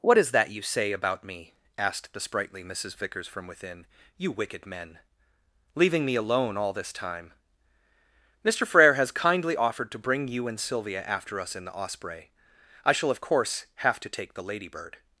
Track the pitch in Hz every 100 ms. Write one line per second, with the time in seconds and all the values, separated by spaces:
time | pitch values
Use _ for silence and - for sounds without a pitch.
0 | 220 226 165 117 107 107 - - 104 98
1 | 95 95 95 90 82 _ _ - 101 -
2 | - 104 - 104 98 98 90 92 98 -
3 | 98 92 87 98 90 85 92 87 87 _
4 | - _ 180 107 104 87 98 90 85 80
5 | _ _ _ _ _ _ _ - 180 165
6 | 139 120 107 123 123 101 101 98 90 -
7 | 92 87 85 _ _ _ _ _ _ _
8 | _ _ _ _ - 220 - 175 151 135
9 | 131 - 170 180 165 139 117 - 117 -
10 | 123 135 135 123 120 110 - 123 104 95
11 | - 98 - 101 90 95 90 90 95 -
12 | 87 82 - _ _ _ _ - - 143
13 | 147 123 - 151 110 - - - 127 113
14 | 107 - - - 92 104 90 80 85 -
15 | _ _